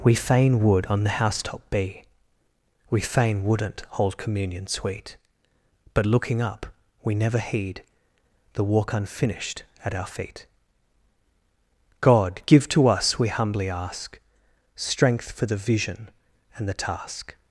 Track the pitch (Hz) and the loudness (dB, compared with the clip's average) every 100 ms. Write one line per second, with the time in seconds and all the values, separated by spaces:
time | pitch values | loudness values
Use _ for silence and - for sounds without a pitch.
0 | 123 113 - 127 131 120 107 95 - 101 | 6 4 4 4 4 4 4 4 2 0
1 | 104 - 110 - - - _ 104 95 - | 0 0 -2 -2 -8 -12 _ -4 -4 -10
2 | _ _ _ _ _ _ _ _ _ 113 | _ _ _ _ _ _ _ _ _ -2
3 | - - 117 104 98 110 104 - - - | 0 0 0 0 0 0 -2 -8 -10 -2
4 | 98 - - 101 95 90 95 - 101 95 | -2 -2 -6 -4 -4 -6 -8 -6 -6 -8
5 | - - _ _ _ _ _ _ _ - | -14 -20 _ _ _ _ _ _ _ -2
6 | 104 120 - 117 117 104 - _ _ _ | 2 2 2 -2 -2 -6 -14 _ _ _
7 | 113 104 113 117 - 117 95 90 _ _ | -4 0 0 0 -2 -4 -4 -10 _ _
8 | _ _ _ _ _ - 101 107 104 110 | _ _ _ _ _ -4 2 2 2 -4
9 | 98 - 123 98 - - - _ - 92 | -4 -4 -4 -4 -10 -10 -16 _ -6 -6
10 | 90 - 95 - - _ _ _ _ _ | -8 -10 -10 -12 -20 _ _ _ _ _
11 | _ _ _ _ _ _ _ _ _ _ | _ _ _ _ _ _ _ _ _ _
12 | 131 117 90 - - 147 - 160 131 95 | 4 6 4 -4 6 6 6 4 4 4
13 | - - 113 - 107 104 95 90 92 - | 0 0 -2 0 -2 -2 -4 -4 -8 -10
14 | - - _ _ _ _ _ - - - | -14 -18 _ _ _ _ _ -12 -8 2
15 | 131 117 - - 113 104 98 107 - 92 | 2 2 -6 -6 -4 -2 0 0 0 -8
16 | 107 _ _ _ _ - 101 98 - 85 | -16 _ _ _ _ -8 -6 -4 -6 -8
17 | - - - - _ | -10 -14 -16 -20 _